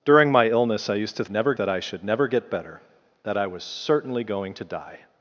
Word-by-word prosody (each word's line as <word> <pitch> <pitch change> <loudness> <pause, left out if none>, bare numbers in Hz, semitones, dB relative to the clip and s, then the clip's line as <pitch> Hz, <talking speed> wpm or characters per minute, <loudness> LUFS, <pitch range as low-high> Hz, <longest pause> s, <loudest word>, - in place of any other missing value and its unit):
During 150 0 +8
my 120 -3 +7
illness 115 -2 +1
I 100 - +1
used 105 +1 -4
to - - -2
never 110 +6 +1
that 100 - -2
I 95 -2 -1
should - - -8
never 110 +7 +1
get 120 -2 -1
better, - - -7 0.4
that 105 0 -3
I 100 0 0
was 90 -2 -11
certainly 130 -6 -1
going 100 -3 -5
to - - -10
die. - - -11
110 Hz, 230 wpm, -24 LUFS, 100-125 Hz, 0.4 s, During